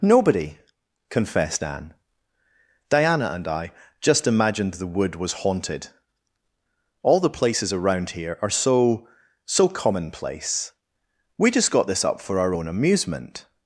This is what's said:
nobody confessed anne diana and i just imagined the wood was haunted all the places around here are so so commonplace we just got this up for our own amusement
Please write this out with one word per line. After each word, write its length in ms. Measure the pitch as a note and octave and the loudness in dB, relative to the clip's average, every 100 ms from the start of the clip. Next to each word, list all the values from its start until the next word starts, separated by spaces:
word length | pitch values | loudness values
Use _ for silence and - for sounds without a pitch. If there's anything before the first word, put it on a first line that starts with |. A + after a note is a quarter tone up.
nobody 560 | G3 A#3+ F#3+ G2 D2+ - _ _ _ _ _ | 6 6 6 0 -4 -12 _ _ _ _ _
confessed 520 | A#2 G2+ F#2 D#2 - | -2 0 0 -2 -4
anne 320 | D#2 C#2+ D#2 _ _ _ _ _ _ _ _ _ _ | -6 -8 -12 _ _ _ _ _ _ _ _ _ _
diana 440 | D3 D#3+ E3 G#2+ | 2 2 0 -2
and 140 | F2 E2 | -4 -6
i 240 | D#2+ E2+ - - _ | -6 -6 -14 -20 _
just 280 | - D3 B2+ | 2 2 2
imagined 480 | A2 A2 G#2 G2 E2+ | 4 2 2 -4 -4
the 200 | F#2 F2+ | -4 0
wood 200 | F#2+ E2+ | -2 -2
was 280 | F2+ - | -6 -2
haunted 460 | G2 F#2+ - D2 - _ _ _ _ _ _ _ _ _ _ _ | -2 -2 -4 -8 -10 _ _ _ _ _ _ _ _ _ _ _
all 180 | A#2+ F3+ | 2 4
the 100 | F3 | 2
places 440 | - A#2+ A2+ F#2+ | 0 0 0 -4
around 380 | F#2+ F#2+ F#2 F2 | 0 0 0 -2
here 280 | F2 E2 E2+ | -6 -8 -4
are 80 | G#2 | -4
so 600 | - C3+ B2+ A#2+ A#2 - _ _ _ | 0 2 4 4 2 -6 _ _ _
so 240 | - - F#3 | -4 2 2
commonplace 1040 | F#3 A#2 G2 D#2+ - C2+ D#2 - - - _ _ _ _ _ _ - | 2 -2 -2 -6 -8 -10 -8 -6 -6 -8 _ _ _ _ _ _ 0
we 140 | A3+ | 2
just 180 | B3 - | 2 2
got 180 | C3 - | 2 2
this 180 | F#2 - | 0 -2
up 160 | - | -4
for 180 | - F#2+ | -4 0
our 140 | F#2 | 0
own 160 | F2 E2 | 0 -4
amusement 800 | F2+ D#3 G3 - C#2+ A#1+ - - _ | 0 2 2 0 -8 -10 -18 -20 _